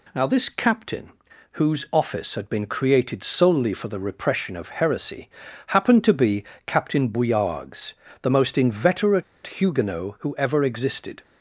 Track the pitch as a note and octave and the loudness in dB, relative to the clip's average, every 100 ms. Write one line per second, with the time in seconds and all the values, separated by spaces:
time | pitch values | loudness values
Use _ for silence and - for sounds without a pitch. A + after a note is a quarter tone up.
0 | _ - C3+ B3+ - - A#3 A3 - - | _ -4 0 0 -2 -2 0 0 -6 -10
1 | - _ _ - _ - D#3 D3+ - D#3+ | -10 _ _ -20 _ -2 0 0 0 0
2 | - E2+ - - G2+ G#2+ G#2 - C3+ C3+ | 0 -6 -6 -8 -4 -4 -4 -2 4 4
3 | B2 G#2 - - F3+ D#3+ A#2 F#2 G#2+ G2+ | 2 -6 -6 2 4 4 0 -4 -6 -6
4 | G2+ - - C3 - F2+ E2 - D#3+ A#2+ | -8 -4 -2 -2 -6 -10 -12 -2 -2 -2
5 | - - - - - - - G3 - A#3+ | -6 -12 -16 -20 -20 -20 -2 0 6 6
6 | - D3 A#2 G2+ - - - D#3 - D3 | 6 4 2 2 -6 -18 -2 -2 0 -2
7 | B2+ A2 A#2+ G#2+ F#2+ D2+ C2+ - - - | 0 0 0 2 0 -4 -10 -14 -16 -16
8 | - - - C3+ C3 - B2+ G#2 E3 F3+ | -20 -4 2 2 2 2 0 2 0 2
9 | G#3 G3 - _ - - F#3+ C3 G2+ E2+ | 2 2 -2 _ -18 -2 0 2 -2 -4
10 | F#2+ - D3 C#3+ C#3 D3+ C#3 A2+ C3 - | -8 -8 -8 -2 0 2 0 0 -4 -4
11 | - - _ _ | -10 -16 _ _